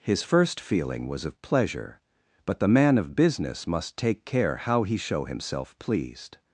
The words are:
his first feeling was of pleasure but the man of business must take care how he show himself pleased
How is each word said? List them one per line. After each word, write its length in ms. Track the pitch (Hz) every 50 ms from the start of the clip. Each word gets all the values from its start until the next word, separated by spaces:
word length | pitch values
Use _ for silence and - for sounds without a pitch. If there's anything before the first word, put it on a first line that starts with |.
his 220 | _ - 101 -
first 380 | - - 165 175 180 170 - -
feeling 480 | - - - 87 73 64 64 58 62 65
was 180 | 71 71 82
of 140 | 76 - _
pleasure 580 | - - 143 135 110 87 - 64 53 - - _ _ _ _ _ _ _ _ _ _
but 120 | - 95 _
the 100 | 104 95
man 280 | 113 131 143 147 135
of 180 | 113 85 71 71
business 520 | - 160 175 143 - 80 65 58 - -
must 320 | 82 85 82 - - _ -
take 260 | - 117 110 - _
care 320 | - - 127 110 80 67
how 260 | - - 120 120 120
he 140 | 110 95 110
show 300 | 98 - - - 76 65
himself 520 | 64 65 - - - - 67 65 - _ _
pleased 600 | - - 113 85 65 62 60 - - - - _ _ _